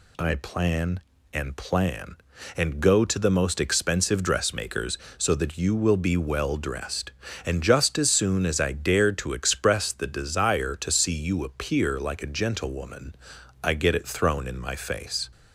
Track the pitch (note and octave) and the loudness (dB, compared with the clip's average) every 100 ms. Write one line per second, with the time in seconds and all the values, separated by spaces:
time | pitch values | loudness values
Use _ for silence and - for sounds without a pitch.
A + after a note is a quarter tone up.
0 | _ - E2 D2+ - - F2 E2 E2+ F2+ | _ -4 -2 -2 -4 0 2 2 0 -4
1 | _ _ _ D2 C#2 C#2+ - F#2 F#2 A#1 | _ _ _ -6 -6 -8 -2 2 2 -2
2 | - - _ - - - E2 D2 F#2 G2+ | -12 -16 _ -20 -12 -4 -2 4 6 6
3 | A2+ G#2+ G#2 F#2+ F#2 - C#2+ - - F2 | 4 2 4 4 2 0 0 0 0 0
4 | - G2+ F2 B1+ - A#1 A1 A1+ A#1+ - | 0 0 2 0 -2 -6 -6 -6 -4 -8
5 | - - - D#2 D#2+ D#2+ F2+ A2 A2 G2+ | -12 -4 0 0 0 0 0 2 4 4
6 | F2+ F2 D2+ D2 C#2+ D2 C#2 B1 - - | 2 0 0 0 0 -2 -4 -8 -8 -8
7 | - - - - - F2 D#2+ C3+ - - | -10 -14 -16 -8 -2 0 4 4 4 2
8 | D3 - G2 F#2+ F2+ D2+ C#2+ C#2 D#2 F#2+ | 2 2 2 2 2 0 -2 -2 2 4
9 | G#2 G2+ - B1 - - G#2 G#2 - - | 4 0 -6 -2 -2 2 2 2 -2 -6
10 | C2+ C#2+ C#2 E2 A2 F2+ C2 C#2 - - | -6 -6 -4 0 0 0 -2 -6 -2 0
11 | - D#2+ D#2 F#2 C2+ - - D3+ E2 C2+ | 0 -2 -2 -2 -4 -8 -2 0 0 0
12 | C#2+ C#2+ D2 C#2+ A2 A2 C2 C2+ C2 B1+ | -4 -6 -8 -4 -2 -2 -4 -6 -10 -12
13 | C#2 - - - - - E2 D2+ E2+ D#2+ | -14 -16 -20 -20 -20 -6 -2 2 4 2
14 | - - E2+ D2 B1+ B1 B1 C2+ - G1+ | -2 0 2 2 -4 -6 -8 -8 -6 -8
15 | - - - - - | -6 -6 -8 -12 -20